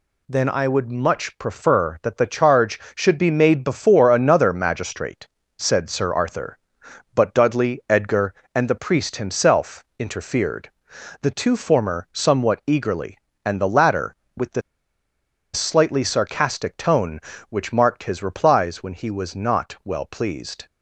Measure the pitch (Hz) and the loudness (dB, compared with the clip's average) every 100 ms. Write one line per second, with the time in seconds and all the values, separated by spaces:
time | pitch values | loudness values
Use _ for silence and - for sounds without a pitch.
0 | _ _ - 135 127 135 135 135 117 123 | _ _ -4 -2 0 0 0 0 -2 -2
1 | 139 160 - _ 117 - 165 117 82 80 | -2 -2 -6 _ -10 -2 2 2 0 -4
2 | 117 - 120 - 156 131 113 - - - | -8 -2 -2 2 4 4 2 -4 -14 -2
3 | - 151 175 151 156 151 131 127 - 185 | 0 2 0 4 4 4 -2 0 4 6
4 | 123 120 131 165 110 87 90 85 90 - | 6 6 4 4 4 0 -4 -4 -8 -8
5 | 65 50 - _ _ - - 104 80 - | -10 -10 -20 _ _ -8 0 0 0 -6
6 | 92 90 85 - 64 - _ _ - - | -2 -2 -2 -6 -10 -14 _ _ -20 -20
7 | _ - 104 - 120 120 123 123 - 107 | _ 0 2 4 2 2 -2 -4 0 0
8 | 101 104 98 _ _ 127 120 120 - 165 | 2 -2 -2 _ _ -4 -2 -4 0 -2
9 | - - 98 - 170 95 - - _ _ | -2 -8 -8 0 2 2 -2 -18 _ _
10 | 110 95 - 127 87 55 - _ _ - | -8 -8 -4 -2 -2 -6 -14 _ _ -20
11 | - - 143 - 247 240 - 147 101 87 | -20 -6 -6 -2 -2 -2 2 2 2 -6
12 | - - - 139 117 101 - 151 113 87 | -8 -4 0 2 2 0 -2 -2 -2 -6
13 | 62 - _ _ 107 98 98 117 160 95 | -8 -14 _ _ -6 -2 0 2 2 0
14 | 55 _ _ - 123 120 - _ _ _ | -8 _ _ -8 -6 -6 -8 _ _ _
15 | _ _ _ _ _ - - 160 160 135 | _ _ _ _ _ -8 0 2 2 0
16 | 120 123 104 - 143 - 95 - - 151 | 0 -2 -4 -2 -4 -4 -10 -4 0 0
17 | 87 78 - - _ 107 - 117 120 - | 0 -8 -16 -20 _ -8 -4 2 2 0
18 | - 90 95 - 156 127 87 - 95 92 | -8 -6 -8 0 2 2 0 -6 -12 -10
19 | 113 98 90 95 113 104 - - 98 80 | -8 -6 -8 -6 -2 -2 -4 -14 -8 -8
20 | - - 113 71 - - - _ | -8 -6 -6 -6 -12 -18 -20 _